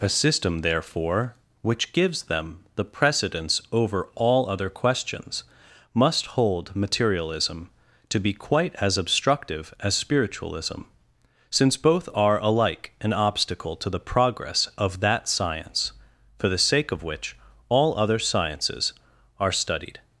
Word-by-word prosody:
A 100 - +2
system 100 - +3
therefore 85 +8 -1 0.3
which 115 +1 -1
gives 175 -2 +2
them 80 +2 -5
the 105 - -2
precedence 100 - +1
over 110 -5 0
all 125 +1 +3
other 95 -1 -3
questions 125 +4 -2 0.5
must 130 +7 +4
hold 100 -5 0
Materialism 90 -6 0 0.4
to 110 - +1
be 100 0 0
quite 150 - 0
as 100 -1 +3
obstructive 90 - 0
as 100 -1 -1
Spiritualism, 130 0 -1 0.7
since 135 0 +5
both 160 +5 +3
are 105 0 +4
alike 110 0 0
an 110 +1 -1
obstacle 105 -1 0
to - - -5
the - - -6
progress 125 -2 +2
of 95 -2 -2
that - - +2
science - - -1 0.5
for 105 - +1
the 95 -1 +3
sake 145 +2 +4
of 85 - -5
which 80 -2 -7 0.3
all 140 +6 +4
other 110 +1 +2
sciences 100 -9 0 0.5
are - - +1
studied. - - -2
105 Hz, 130 wpm, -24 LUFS, 95-125 Hz, 0.7 s, since